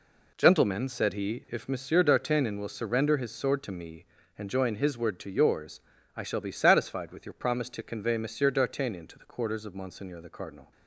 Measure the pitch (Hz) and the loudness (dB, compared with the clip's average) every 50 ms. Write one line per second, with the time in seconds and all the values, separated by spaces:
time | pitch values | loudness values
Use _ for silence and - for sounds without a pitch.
0 | _ _ _ _ _ _ _ - - 165 185 170 131 104 95 98 127 127 - - | _ _ _ _ _ _ _ 6 6 6 8 8 4 2 2 -2 -2 -4 0 0
1 | 110 104 92 104 101 101 113 131 - - - 113 - - 135 127 - - 156 180 | 0 0 2 0 -4 -4 -4 -6 -8 -8 -10 -8 -4 -4 -6 -6 -2 2 4 4
2 | 170 147 139 123 - - 156 151 135 110 104 101 104 101 - - 120 98 117 127 | 6 6 4 4 4 2 2 2 2 0 -2 -4 -6 -6 -6 -6 -4 0 2 2
3 | 143 147 151 131 127 110 - - - 135 139 139 - - 95 87 85 82 80 80 | 4 2 2 0 0 -6 -6 -2 0 0 0 0 -2 -8 -6 -6 -8 -10 -12 -14
4 | - _ _ _ _ _ _ - 104 98 123 131 131 120 110 104 139 151 131 120 | -18 _ _ _ _ _ _ -10 -8 -2 0 0 2 0 0 0 0 -2 0 0
5 | 117 110 92 - - 101 95 117 151 139 98 78 76 78 - - _ _ _ _ | -2 -2 -2 -4 -10 -4 2 4 4 4 4 0 -6 -10 -16 -18 _ _ _ _
6 | _ _ _ 117 110 - - 110 92 101 90 - - 170 190 160 - - - 95 | _ _ _ -8 -6 -4 -4 -2 -2 -4 -4 4 6 6 6 6 4 -2 -8 -8
7 | 87 80 90 101 - 110 - _ - 123 120 123 120 - - - - - 120 110 | -8 -8 -12 -12 -12 -12 -12 _ -2 -2 0 0 -4 -6 -8 -10 -8 -6 -8 -2
8 | 98 117 117 113 110 107 - - 143 139 127 135 131 117 - - 139 123 101 87 | 0 0 0 0 -2 -6 -2 2 0 2 4 2 0 0 0 -4 -4 -4 -4 -6
9 | 82 - - - - - - - 120 104 110 110 104 107 90 98 95 92 - - | -10 -14 -18 -20 -20 -14 -4 -4 -2 -2 -2 -4 -6 -8 -8 -8 -8 -8 -10 -10
10 | 98 92 90 85 82 82 - - 95 80 73 71 65 - _ _ _ | -10 -10 -10 -12 -12 -14 -10 -8 -8 -8 -8 -14 -20 -20 _ _ _